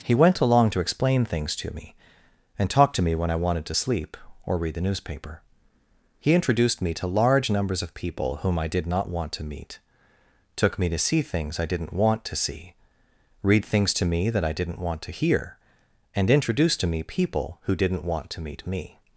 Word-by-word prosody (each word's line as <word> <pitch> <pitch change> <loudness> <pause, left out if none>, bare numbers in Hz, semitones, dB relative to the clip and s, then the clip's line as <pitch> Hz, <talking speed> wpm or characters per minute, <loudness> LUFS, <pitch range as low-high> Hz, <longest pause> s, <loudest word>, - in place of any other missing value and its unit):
He 120 - +3
went 170 +7 +6
along 120 -2 +6
to 95 - -2
explain 130 +8 +2
things 80 -9 -3
to - - -6
me, - - -14 0.6
and 100 -2 0
talk 140 +3 +6
to - - +1
me 85 -1 +2
when 85 +1 -1
I 80 - 0
wanted 85 -1 -1
to - - -4
sleep - - -1 0.3
or 90 - -1
read 80 -2 -4
the 85 - -5
newspaper. 95 +1 -5 0.8
He 150 - +3
introduced 120 -9 +3
me 85 -3 -1
to 90 - -4
large 125 +8 +3
numbers 100 -3 0
of 85 -3 -9
people 65 +1 -5
whom 85 +1 -1
I 80 - -2
did 85 +1 -2
not 90 +2 -1
want 85 -3 -5
to - - -5
meet, 75 -2 -11 0.8
took - - +1
me 90 - +1
to 85 - -3
see 160 - +3
things 80 - -5
I 85 - 0
didn't 85 -1 -5
want 110 +3 +2
to - - -6
see, 80 +5 -3 0.7
read 100 +1 +5
things 100 -3 +2
to - - +1
me 85 +5 0
that 105 -6 0
I 80 - -1
didn't 85 +1 -5
want 85 -3 -4
to - - -9
hear, - - -1 0.6
and 95 -1 +1
introduced 145 +4 +4
to 90 - +1
me 80 -1 -2
people 175 - -3
who 95 - 0
didn't 95 -4 -1
want 85 -2 -4
to - - -7
meet 75 -3 -10
me. 95 0 -7
90 Hz, 210 wpm, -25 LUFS, 85-110 Hz, 0.8 s, went